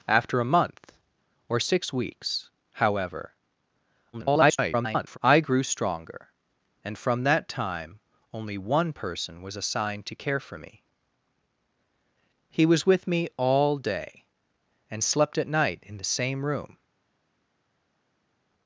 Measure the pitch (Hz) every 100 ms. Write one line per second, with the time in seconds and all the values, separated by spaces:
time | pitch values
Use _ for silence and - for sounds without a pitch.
0 | - 113 - 127 120 170 139 - - _
1 | _ _ _ _ _ 120 - - - 127
2 | 110 - - - - _ _ - 110 101
3 | 90 80 - _ _ _ _ _ _ _
4 | _ 117 113 143 143 151 117 120 117 110
5 | - - 123 151 143 131 139 - 107 82
6 | 82 - - _ _ _ _ _ 101 104
7 | - 120 127 147 - - 104 87 80 104
8 | _ _ _ 113 107 101 95 143 170 -
9 | 98 85 - 85 95 101 - 120 107 104
10 | - 113 147 139 - 78 76 - _ _
11 | _ _ _ _ _ _ _ _ _ _
12 | _ _ _ _ _ - 160 165 190 190
13 | - 170 170 - 127 135 147 143 117 90
14 | - - _ _ _ _ _ _ _ 110
15 | - 147 147 - 143 156 135 85 - 104
16 | 92 - 127 135 143 135 76 - _ _
17 | _ _ _ _ _ _ _ _ _ _
18 | _ _ _ _ _ _